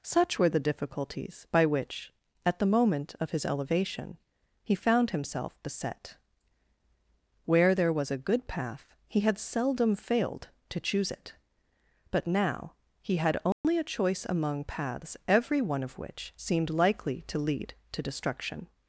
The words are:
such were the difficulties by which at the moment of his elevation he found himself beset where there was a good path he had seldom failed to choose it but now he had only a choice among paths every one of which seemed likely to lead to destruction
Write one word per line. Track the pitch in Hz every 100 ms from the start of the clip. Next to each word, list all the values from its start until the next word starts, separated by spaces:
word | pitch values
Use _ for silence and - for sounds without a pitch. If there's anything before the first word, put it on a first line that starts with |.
such | - 339 349 -
were | 175
the | 156
difficulties | 143 147 - - 139 - - - -
by | 165
which | 160 147 - - - _ _ _
at | 180 -
the |
moment | 196 220 240 147 147 -
of | 160
his | 156
elevation | - 143 135 170 190 - - - _ _ _ _
he | -
found | 196 226 233 240
himself | 156 143 135 131 _
beset | 143 - 123 - - - _ _ _ _ _ _ _ _ _ _ _ _
where | - 165 180
there | 185 170
was | 156 143
a | 135
good | 131 240 -
path | - 123 117 _ _ _
he | 214
had | 214 202
seldom | - 233 254 247 226 202
failed | - 233 160 - - _ _
to | -
choose | - 196 190
it | - - - _ _ _ _ _ _ _
but | 175 170
now | 190 185 - - _ _ _
he | - 175
had | 160 156
only | 180 196 302 339
a |
choice | 311 - 185 190 -
among | 175 151 143
paths | 143 - 139 127 - - -
every | 208 247 294
one | 202 139
of | 131 -
which | - - - -
seemed | - 165 160
likely | 160 180 214 156 131
to | - 151
lead | 147 143 - - _
to | -
destruction | 143 - 143 - - 151 170 _